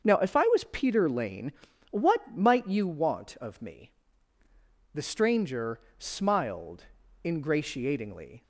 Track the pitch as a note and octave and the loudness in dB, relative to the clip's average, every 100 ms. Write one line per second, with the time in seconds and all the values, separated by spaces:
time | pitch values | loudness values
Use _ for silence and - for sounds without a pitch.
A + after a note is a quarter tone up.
0 | G#3+ G3 F#3+ C#4+ A4+ A#4 - - C4 A3 | 4 4 4 4 4 4 0 -2 2 2
1 | E3 B2 G#2+ G2 B2 - - _ _ G3+ | 2 0 -4 -6 -10 -12 -20 _ _ 0
2 | D4+ A4+ - E3 G#3+ B3 F#3 G3+ F#3+ D3+ | 2 2 -2 2 4 4 2 -2 -2 -2
3 | D#3+ F#2+ G#2 - A2+ - G2 A#1+ - _ | -2 -2 -10 -12 -12 -10 -14 -16 -20 _
4 | _ _ _ _ _ _ _ _ _ D3 | _ _ _ _ _ _ _ _ _ -10
5 | - - A3 A#3 F3+ B2+ A2+ A2+ - _ | -8 0 2 2 -2 -4 -6 -8 -14 _
6 | - - G3 G3+ B2 F2 E2 F2 - - | -14 -2 0 2 0 -6 -10 -16 -20 -20
7 | _ - E3 E3 D3 D3+ C#3+ C3+ B2 C#3 | _ -10 -6 -4 0 0 -2 -4 -2 -2
8 | G#2+ E2+ C#2 A#2+ | -6 -12 -16 -18